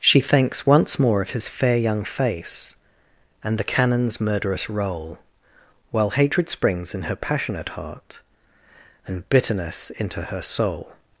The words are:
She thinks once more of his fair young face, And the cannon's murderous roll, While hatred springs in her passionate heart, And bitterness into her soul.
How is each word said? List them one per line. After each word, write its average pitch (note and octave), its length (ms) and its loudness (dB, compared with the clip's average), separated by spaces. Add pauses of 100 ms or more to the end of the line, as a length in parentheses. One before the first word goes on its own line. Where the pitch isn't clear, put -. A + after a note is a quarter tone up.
She - 160 6
thinks C3 460 2
once D3+ 320 6
more A2+ 240 4
of F#2 80 -6
his - 180 -4
fair B2 300 0
young A2 260 0
face, - 720 -4 (680)
And A2 160 0
the G#2+ 40 -2
cannon's B2 560 2
murderous G#2 480 -2
roll, F2+ 520 -4 (720)
While G#2+ 180 2
hatred C#3+ 400 2
springs F2+ 460 -2
in F#2 80 -6
her G2 120 -4
passionate - 540 -4
heart, - 500 -12 (880)
And F#2+ 240 -6
bitterness G2+ 640 0
into F#2+ 320 -4
her F#2 180 -6
soul. - 560 -4 (220)